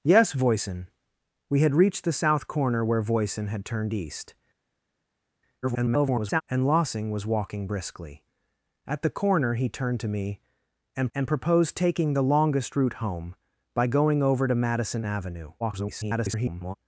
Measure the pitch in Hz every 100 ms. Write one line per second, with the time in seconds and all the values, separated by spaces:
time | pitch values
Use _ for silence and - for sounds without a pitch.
0 | 139 190 226 131 127 107 - 90 92 _
1 | _ _ _ _ _ 143 151 143 196 -
2 | 170 151 156 151 - 151 131 117 113 117
3 | 107 113 107 - 104 107 - 113 107 107
4 | 78 - - _ _ _ _ _ _ _
5 | _ _ _ _ _ _ 127 117 120 123
6 | 139 120 107 160 _ 127 131 160 156 110
7 | 110 104 107 110 101 104 95 104 - -
8 | 80 71 _ _ _ _ _ _ - 147
9 | 156 - 202 185 123 117 127 - 127 120
10 | 107 104 98 101 _ _ _ _ _ -
11 | 127 139 135 147 170 170 165 - 180 175
12 | 156 139 131 147 156 135 123 143 131 -
13 | 107 87 85 - _ _ _ - 123 139
14 | 151 147 139 131 131 120 120 117 113 117
15 | 107 104 90 85 76 - 113 92 101 -
16 | 107 113 107 107 117 87 90 98